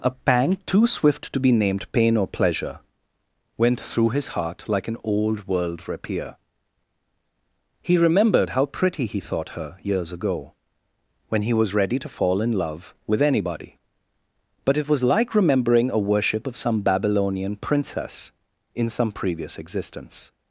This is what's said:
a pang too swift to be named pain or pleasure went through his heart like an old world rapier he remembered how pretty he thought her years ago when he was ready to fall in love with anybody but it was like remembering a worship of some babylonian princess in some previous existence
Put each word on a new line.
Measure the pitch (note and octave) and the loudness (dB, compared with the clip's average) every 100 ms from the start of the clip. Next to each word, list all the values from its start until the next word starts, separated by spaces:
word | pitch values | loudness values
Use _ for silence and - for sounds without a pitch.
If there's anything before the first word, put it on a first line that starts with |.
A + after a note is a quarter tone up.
a | B2+ | -2
pang | - - B2 C#3 F#3+ | 0 0 2 2 -2
too | - G3 A#3 | 0 2 4
swift | - D3 C#3+ - | 4 2 2 -6
to | C3+ | 0
be | C3 | 2
named | A#2 G2+ G2 - | 4 2 0 -2
pain | - A2+ A2+ | 2 2 2
or | G2 | 0
pleasure | - F#2 D#2+ D2 C#2 _ _ _ _ _ _ _ | 0 0 0 -6 -10 _ _ _ _ _ _ _
went | - A#2+ B2 | 0 0 0
through | - - A2+ | -4 0 0
his | C3 - | 0 -4
heart | - E2 - - | -4 -6 -8 -2
like | G2+ - | -2 -2
an | A2+ | -8
old | - G#2 G#2+ G#2+ F#2+ | -2 0 0 -4 -2
world | F#2 F2 E2+ - | -2 -2 -6 -8
rapier | E2+ - F#2 D2 - _ _ _ _ _ _ _ _ _ _ _ _ _ _ | -10 -6 -6 -6 -14 _ _ _ _ _ _ _ _ _ _ _ _ _ _
he | - F3 | 0 4
remembered | E3+ E3+ A3+ C3 F#2+ | 4 4 4 4 2
how | B2+ | 0
pretty | C#3+ - F#3 F3 | -2 0 -2 0
he | A2+ G2+ | -2 -4
thought | - F2 D#2 | -2 -4 -4
her | - D2+ F2+ | -8 -10 -8
years | G2+ F#2+ E2 | -2 -2 -2
ago | F2 G2+ E2+ D2 _ _ _ _ _ _ _ _ | -4 -2 -4 -6 _ _ _ _ _ _ _ _
when | G#2+ | -2
he | G#2+ | 2
was | A2+ G#2+ | 2 2
ready | G2+ G2 E2 | 2 0 -2
to | - | -6
fall | - F#2 F#2+ | -2 0 2
in | A2+ | 0
love | G#2+ E2 D#2 - _ | 0 -2 -6 -14 _
with | - G#2+ | -2 0
anybody | D3 B2+ F2+ D#2+ - _ _ _ _ _ _ _ _ _ | 2 2 -2 -8 -12 _ _ _ _ _ _ _ _ _
but | - | -2
it | C#3+ C#3+ | 0 0
was | C#3+ | 2
like | B2 E3+ A#3+ | 4 2 2
remembering | G#3+ F3 C3 A#2+ A#2+ B2+ | 2 4 4 4 4 4
a | G#2+ G2+ | 0 2
worship | G#2 - A2 C3 | 2 0 -4 -4
of | - | -2
some | B2 A2 | 0 0
babylonian | G2+ F#2+ G#2 G#2 G2 F#2+ G2 | 2 2 2 2 0 -2 -4
princess | G#2 - C#3+ C#3 - C2 - - _ _ _ _ | -6 0 0 0 -6 -8 -10 -12 _ _ _ _
in | - A#2 | -4 -2
some | - A2+ | 0 -2
previous | - G2 E2 D#2 - | 0 -2 -2 -4 -6
existence | D#2+ G2+ - - B1+ - - _ _ | -4 -4 -4 -8 -12 -14 -16 _ _